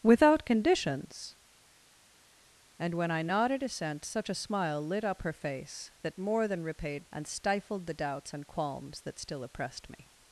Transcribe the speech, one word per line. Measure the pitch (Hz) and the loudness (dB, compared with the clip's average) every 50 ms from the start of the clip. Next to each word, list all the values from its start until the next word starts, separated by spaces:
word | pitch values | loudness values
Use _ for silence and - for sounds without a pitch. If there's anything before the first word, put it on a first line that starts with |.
| - | 10
"Without | 220 233 - 302 302 311 302 - | 10 10 10 10 8 8 6 4
conditions?" | - 233 220 214 320 370 - - 160 135 135 - - - - - - - - - - - - - - - - - - - - - - - - - - - - - - - - - - - | 2 2 4 6 4 4 4 2 -2 -2 -4 -6 -10 -14 -14 -14 -16 -16 -20 -20 -20 -20 -20 -20 -20 -20 -20 -20 -20 -20 -20 -20 -20 -20 -20 -20 -20 -20 -20 -20 -20 -20 -20 -20 -20 -8
And | - 165 175 170 | -4 -4 -2 0
when | 170 170 165 | 0 0 0
I | 165 160 160 | 0 0 0
nodded | 165 185 208 233 254 269 269 269 | 0 2 2 2 2 2 0 -2
assent | 247 - - 170 156 147 147 - | -4 -4 -4 -4 -4 -4 -6 -10
such | - - 220 214 - | -4 -4 -4 -4 -2
a | 190 | -6
smile | - - - 214 196 180 160 147 147 | -6 -4 -2 -2 0 0 0 0 -2
lit | 151 156 190 214 220 | -2 -2 -2 -2 -2
up | 202 185 - | -2 -4 -2
her | - 165 151 | -4 -6 -6
face | - - 147 135 131 147 - - - - - - - | -4 -6 -6 -6 -6 -8 -12 -14 -14 -14 -16 -16 -8
that | - 165 - | -8 -8 -6
more | - 185 202 220 226 220 | -4 -2 0 2 2 2
than | 208 196 175 165 | 0 -2 -4 -4
repaid | 160 156 - 170 147 143 143 - - | -6 -6 -6 -6 -6 -6 -8 -10 -10
and | - 151 151 | -10 -10 -8
stifled | - - - - 208 202 208 - - 214 196 175 | -8 -10 -4 0 0 0 0 -2 -4 -6 -6 -6
the | 170 156 | -8 -6
doubts | - 156 143 139 143 - - - | -4 -4 -4 -4 -6 -8 -10 -12
and | 147 147 | -12 -12
qualms | - - 175 151 143 135 135 139 139 147 - | -8 -4 -4 -4 -2 -4 -8 -10 -12 -14 -10
that | - - - - | -10 -10 -10 -10
still | - - 156 139 123 | -10 -10 -8 -8 -10
oppressed | 113 - - 131 131 - - - | -10 -8 -8 -8 -8 -8 -12 -14
me. | - - - - - - - - - | -16 -18 -20 -20 -20 -20 -20 -20 -20